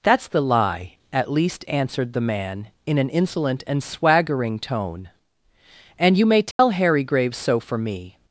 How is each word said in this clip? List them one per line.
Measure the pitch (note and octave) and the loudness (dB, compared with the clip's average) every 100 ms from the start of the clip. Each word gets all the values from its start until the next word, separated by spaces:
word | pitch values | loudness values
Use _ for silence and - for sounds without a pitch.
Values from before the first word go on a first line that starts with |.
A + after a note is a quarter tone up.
"That's | G3+ B3 - | 4 2 2
the | E3 | -2
lie, | C#3 A#2 G2+ E2+ F2+ _ _ | 2 2 2 -2 -12 _ _
at | C3+ - | -4 -2
least!" | D3 F3 - - | 0 0 -4 -6
answered | C#3+ C3 - B2 | -4 -2 -4 -4
the | A#2+ | -2
man, | A#2 G#2 F#2+ F#2+ G#2+ _ | -2 -2 -6 -8 -12 _
in | - D3 | -2 -2
an | C3 | 0
insolent | D#3+ F3+ E3+ C#3+ B2+ - | 0 0 -2 -2 -4 -4
and | C#3+ | -6
swaggering | - - D#3+ D#3+ D#3+ C3+ A#2 A2 | -6 0 4 4 2 -4 -4 -6
tone; | - A#2 F#2+ E2+ F#2 _ _ _ _ _ _ - _ _ | -6 -4 -4 -8 -14 _ _ _ _ _ _ -20 _ _
"and | F3+ F#3+ | 2 4
you | |
may | A3 A3 | 4 4
tell | G#3+ - B3+ | 2 2 2
Harry | F#3 F3+ D3+ | 4 2 2
Graves | C3 C3+ B2 B2 | 2 0 0 -2
so | - A#2+ | 0 0
for | - A#2 | -2 -6
me." | A2 F#2+ F2+ _ _ | -4 -6 -10 _ _